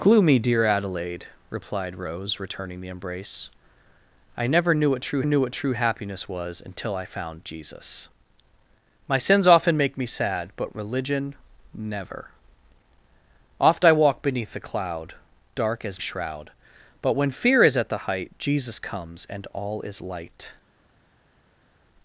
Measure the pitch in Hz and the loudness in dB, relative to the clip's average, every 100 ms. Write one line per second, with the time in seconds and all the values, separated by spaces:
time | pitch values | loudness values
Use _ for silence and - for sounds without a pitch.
0 | 196 226 170 131 120 117 110 101 98 90 | 8 8 8 6 4 4 4 2 0 -4
1 | 87 87 - - _ 110 - 101 92 92 | -4 -8 -12 -20 _ -10 -6 -6 -6 -6
2 | 87 85 98 - 95 - 95 90 92 92 | -6 -6 -6 -6 -8 -8 -10 -8 -10 -8
3 | 90 90 98 - - _ _ _ _ _ | -8 -6 -6 -8 -10 _ _ _ _ _
4 | _ _ _ - 120 165 175 151 147 127 | _ _ _ -4 2 2 2 2 2 2
5 | - 143 147 147 127 - 143 113 117 113 | 0 0 2 2 0 -2 -4 0 0 -2
6 | 101 95 - 90 87 87 - 92 113 95 | -6 -8 -6 -6 -6 -8 -10 -8 -4 -6
7 | 92 104 85 82 - 80 76 - - - | -6 -8 -8 -10 -10 -10 -10 -8 -4 -4
8 | - _ _ _ _ _ _ _ _ _ | -6 _ _ _ _ _ _ _ _ _
9 | - 135 - 202 180 170 - 156 139 - | -2 -2 4 4 8 8 6 2 0 -2
10 | 123 - 110 92 92 - 104 - 104 127 | -4 -2 -2 -2 -6 -6 -8 -6 -4 -4
11 | 135 139 139 - - - - - 107 104 | -2 -2 -4 -10 -20 -20 -18 -10 -6 -6
12 | 92 - - _ - _ _ _ _ _ | -8 -12 -14 _ -20 _ _ _ _ _
13 | _ _ _ _ _ _ 143 170 170 156 | _ _ _ _ _ _ 4 6 6 8
14 | 147 - 143 127 110 104 - 110 92 82 | 4 4 -2 -2 -4 -8 -6 -4 -4 -6
15 | 80 - _ _ _ - 110 113 107 92 | -8 -16 _ _ _ -2 -2 -2 -6 -6
16 | - 95 80 78 78 _ _ - - _ | -8 -6 -6 -6 -12 _ _ -20 -20 _
17 | 135 123 143 - 240 262 170 123 113 107 | 0 2 0 2 4 6 6 4 0 -4
18 | - 95 90 - - 147 123 - - 98 | -2 -2 -4 -4 0 0 0 -6 -6 -8
19 | 85 85 - 101 98 98 101 107 104 101 | -8 -10 -8 -8 -8 -8 -6 -6 -6 -8
20 | 92 87 85 - - - _ _ _ _ | -8 -8 -10 -14 -14 -14 _ _ _ _
21 | _ _ _ _ _ _ _ _ _ _ | _ _ _ _ _ _ _ _ _ _